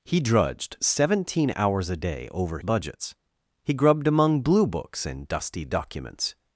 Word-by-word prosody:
He 175 - +1
drudged 115 -7 +1
seventeen 160 -3 +2
hours 100 -3 0
a 90 - -4
day - - -6
over 85 -3 -4
budgets; 110 +3 -3 0.5
he 145 -1 -1
grubbed 150 +2 +4
among 155 -1 +4
blue 185 +9 +4
books - - -6
and 70 +2 -9
dusty 75 - -5
documents. - - -5
140 Hz, 145 wpm, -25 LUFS, 95-155 Hz, 0.5 s, grubbed